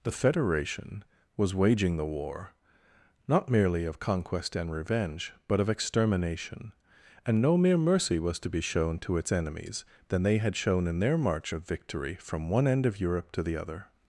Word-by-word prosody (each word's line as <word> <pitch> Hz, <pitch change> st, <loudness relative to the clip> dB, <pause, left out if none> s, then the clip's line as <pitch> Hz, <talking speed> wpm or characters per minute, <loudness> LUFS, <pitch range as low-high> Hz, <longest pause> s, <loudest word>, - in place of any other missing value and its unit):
The -, -, -2 dB
Federation 105 Hz, +1 st, 0 dB, 0.3 s
was 100 Hz, -3 st, +1 dB
waging 95 Hz, -3 st, +3 dB
the 75 Hz, -, -2 dB
war, 75 Hz, -1 st, -7 dB, 0.8 s
not -, -, +3 dB
merely 95 Hz, -8 st, +3 dB
of 80 Hz, -1 st, -6 dB
conquest 90 Hz, -2 st, -3 dB
and 85 Hz, -1 st, -3 dB
revenge, 80 Hz, +1 st, -3 dB, 0.2 s
but 100 Hz, -2 st, +2 dB
of 100 Hz, -, +2 dB
extermination, 105 Hz, -6 st, -1 dB, 0.5 s
and 110 Hz, -2 st, +2 dB
no 150 Hz, +9 st, +5 dB
mere 180 Hz, 0 st, +6 dB
mercy 170 Hz, -, +3 dB
was 85 Hz, +1 st, -2 dB
to -, -, -6 dB
be 85 Hz, -, -2 dB
shown 80 Hz, -1 st, 0 dB
to 90 Hz, -2 st, -2 dB
its 80 Hz, -, -3 dB
enemies 80 Hz, -5 st, -3 dB, 0.2 s
than 95 Hz, -1 st, 0 dB
they 105 Hz, +2 st, +4 dB
had 105 Hz, -4 st, -1 dB
shown 90 Hz, -4 st, +1 dB
in 85 Hz, 0 st, -2 dB
their 145 Hz, -, +3 dB
march 80 Hz, -, -1 dB
of 80 Hz, +1 st, -7 dB
victory -, -, -6 dB
from 80 Hz, 0 st, -7 dB
one 125 Hz, +10 st, +3 dB
end 130 Hz, 0 st, +3 dB
of 105 Hz, -5 st, 0 dB
Europe 90 Hz, -1 st, -2 dB
to 90 Hz, -, -2 dB
the 80 Hz, -1 st, -3 dB
other. -, -, -9 dB
90 Hz, 185 wpm, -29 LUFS, 85-110 Hz, 0.8 s, mere